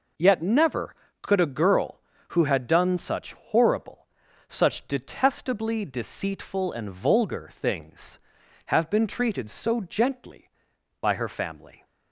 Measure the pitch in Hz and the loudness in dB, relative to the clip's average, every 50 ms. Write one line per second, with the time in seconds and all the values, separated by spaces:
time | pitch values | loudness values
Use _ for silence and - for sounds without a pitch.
0 | _ _ _ _ 160 185 190 - 156 190 226 277 330 302 - 101 85 - - _ | _ _ _ _ 4 4 4 4 2 2 4 4 4 2 0 -2 -6 -6 -12 _
1 | _ _ _ _ - - 202 175 175 147 131 135 160 190 190 123 82 - - _ | _ _ _ _ 0 2 2 4 4 0 0 2 2 4 4 2 2 -2 -8 _
2 | _ _ _ _ _ _ - 175 156 139 143 131 123 113 160 175 180 185 180 175 | _ _ _ _ _ _ 0 2 2 4 2 0 2 2 2 2 4 2 0 -2
3 | - - 113 92 - - - - _ _ - 226 247 196 120 - _ - - _ | -2 -4 -4 -4 -4 -10 -18 -18 _ _ 2 4 4 4 2 0 _ -12 -18 _
4 | _ _ _ _ _ _ _ _ _ _ - - 175 143 - - - - 143 135 | _ _ _ _ _ _ _ _ _ _ 0 2 2 2 2 -2 -6 -4 -4 -4
5 | - - - - - 277 - - - - 247 202 220 220 226 220 208 147 - 127 | -4 -8 -2 2 2 2 2 0 -6 -6 -4 -4 -4 -4 -2 -4 -4 -4 -6 -6
6 | 110 - - - - 196 196 - - - - 190 190 180 - 117 107 101 92 92 | -6 -6 -6 -4 -4 -4 -4 -6 -10 -6 -4 -2 -2 -2 -4 -4 -6 -6 -8 -2
7 | 101 135 185 240 226 147 113 85 78 - - _ - 123 101 80 71 - _ - | 2 4 4 4 2 0 -4 -8 -10 -12 -12 _ -2 -2 -2 -2 -8 -14 _ -14
8 | - - - _ _ _ _ _ _ _ _ _ _ - - 156 165 - 202 220 | -12 -12 -12 _ _ _ _ _ _ _ _ _ _ 0 0 0 2 2 0 0
9 | 226 196 - - 240 233 - 139 110 104 - - - 226 240 240 196 - - - | 0 0 -2 -2 -2 -2 -2 -4 -6 -8 -12 -6 -2 -2 -2 -2 -4 -6 0 0
10 | 233 269 262 _ - 87 71 - _ _ _ _ _ _ _ _ _ _ _ _ | 0 0 0 _ -14 -18 -18 -20 _ _ _ _ _ _ _ _ _ _ _ _
11 | - 107 101 98 117 107 - - 95 85 76 73 76 76 - - _ _ _ _ | 0 0 0 0 -4 -6 -4 -6 -6 -6 -8 -14 -18 -20 -20 -20 _ _ _ _
12 | _ _ | _ _